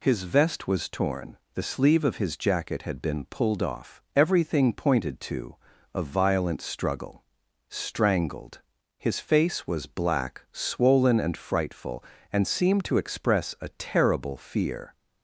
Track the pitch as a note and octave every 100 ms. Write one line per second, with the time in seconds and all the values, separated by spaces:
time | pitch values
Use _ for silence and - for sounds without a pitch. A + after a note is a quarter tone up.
0 | - G#2+ F#2 C3+ D#3+ - - F#2+ - -
1 | E2+ C2+ A#1+ - _ - - - C#3 D#3+
2 | D3+ - F#2+ D2 G#2 F2+ - D2+ - C2+
3 | D#2+ D2+ C#2 - A2+ G2+ E2+ A#1 - -
4 | _ C#3 D#3 F#3 D#3+ D3+ B2+ - C#3+ B2+
5 | D#2 C2+ - C2 A#1 - _ _ _ -
6 | D2+ E2+ F#2+ F#2+ F2+ E2 - - F2 C#2
7 | - - _ _ _ _ _ - - -
8 | G#2+ F#2 D#2+ B1 A1+ - _ _ _ _
9 | A#2 - - D3+ E3+ - - E2 C2 -
10 | F2 D2+ C2 - _ - - - B2+ C3+
11 | B2+ A2+ E2 E2+ - F2+ D2+ - C2 A#1+
12 | - - _ G2+ G2 - F#3 G3 - A#2
13 | - - B2 G2+ - - D#2 _ - F3+
14 | B2 D#2 C2 C#2+ - G#2+ D#2+ A#1 - _
15 | _ _